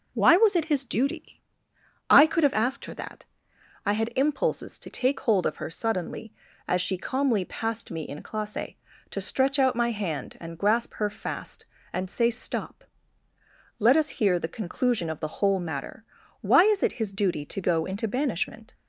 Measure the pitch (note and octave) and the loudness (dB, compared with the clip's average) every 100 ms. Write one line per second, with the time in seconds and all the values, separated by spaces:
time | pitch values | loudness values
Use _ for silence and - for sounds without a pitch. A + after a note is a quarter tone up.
0 | _ A#3 G3+ F4 A4 F4 - C#4+ - - | _ 2 4 6 6 4 0 -2 0 -2
1 | C4+ - - _ _ _ _ _ _ _ | -2 -4 -14 _ _ _ _ _ _ _
2 | _ G#3+ D#4 E4+ C#4 G#3+ A#3+ - - - | _ 6 6 4 2 2 -2 -4 -10 -8
3 | - - - _ _ _ _ - G3+ G#3+ | -10 -12 -20 _ _ _ _ -6 -2 0
4 | A3 - D4 - E3 D#3 - - - - | 0 0 0 2 0 0 -4 -6 -6 0
5 | B3+ C#4 - G3+ E3 - D3+ - A3+ G3 | 0 0 2 2 2 -4 -4 -2 0 -2
6 | E3 - - _ _ _ - F#3 - F#3 | -4 -8 -10 _ _ _ -2 -2 0 -4
7 | - C4 C#4+ G#3+ F3+ - A3+ G#3+ - D#3+ | -2 0 2 0 -2 -4 -2 0 -2 -4
8 | - - G3 G#3+ G#3 - - _ _ - | -6 -8 -6 -6 -4 -4 -8 _ _ -20
9 | _ - - - C4+ C#4 C4 - A#3+ G#3 | _ 0 0 2 2 4 0 2 -2 -2
10 | F#3+ D3 - - E3+ E3 G3+ A#3 - - | -2 -4 -6 -10 -10 -2 2 2 -2 -4
11 | G#3 - - D3 F3 - - _ _ F#3 | -4 -4 -6 -6 -4 -6 -8 _ _ -4
12 | F#3+ - A#3+ - - A3+ E3 - - _ | 0 2 2 2 0 -2 -6 -16 -20 _
13 | _ _ _ _ _ _ _ _ G#3+ D4 | _ _ _ _ _ _ _ _ 4 6
14 | D4+ - G3+ F3+ D#3+ - F3 - B3 A#3+ | 2 2 2 2 -2 -6 -8 0 0 2
15 | E3 D#3+ D3+ - G3 G3 E3+ C#3+ - - | -2 -4 -6 0 0 0 -2 -6 -8 -14
16 | _ - - _ F#3 C4 G#4 G#4 A#3 - | _ -20 -20 _ 2 4 4 2 0 0
17 | G#3+ G3 G3+ D#3 D3 - F3+ E3 D#3+ G3 | -4 0 0 0 -6 -2 0 0 -2 -4
18 | G#3 A#3+ C#4+ E3 - - - _ | -2 -2 -2 -2 -6 -8 -18 _